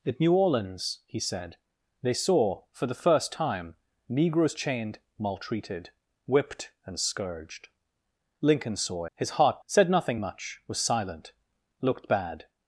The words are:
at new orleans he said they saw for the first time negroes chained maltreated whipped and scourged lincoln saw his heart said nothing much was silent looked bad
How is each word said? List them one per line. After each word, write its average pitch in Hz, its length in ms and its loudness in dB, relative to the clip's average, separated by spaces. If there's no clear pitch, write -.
at 127 140 -2
new 165 140 6
orleans 120 720 0
he - 140 -8
said 90 380 -6
they 123 120 0
saw 120 580 2
for - 160 -4
the 127 80 -4
first - 360 2
time 92 440 -4
negroes 156 460 2
chained 113 420 -4
maltreated 101 720 -6
whipped - 460 0
and 87 140 -10
scourged - 720 -8
lincoln 143 340 2
saw 87 400 -4
his - 160 -4
heart 139 340 2
said 190 240 4
nothing 151 320 0
much - 480 -8
was 110 100 -6
silent 92 540 -2
looked - 280 -2
bad 87 380 -2